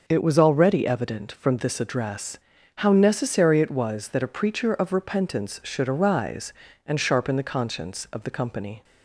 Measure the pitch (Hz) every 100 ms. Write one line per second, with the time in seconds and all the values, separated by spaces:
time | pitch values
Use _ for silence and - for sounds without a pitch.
0 | _ 160 165 151 160 143 180 160 - 120
1 | 120 110 101 - 139 123 127 - 117 127
2 | 110 101 - - _ _ _ - 208 196
3 | 202 208 269 - 165 156 156 139 113 107
4 | - 135 127 - 208 214 226 - 180 185
5 | - 202 190 110 104 - - - 131 135
6 | 202 165 87 - - - - _ - 151
7 | - 131 131 135 135 135 117 - 85 -
8 | - 113 127 - 123 110 101 110 _ _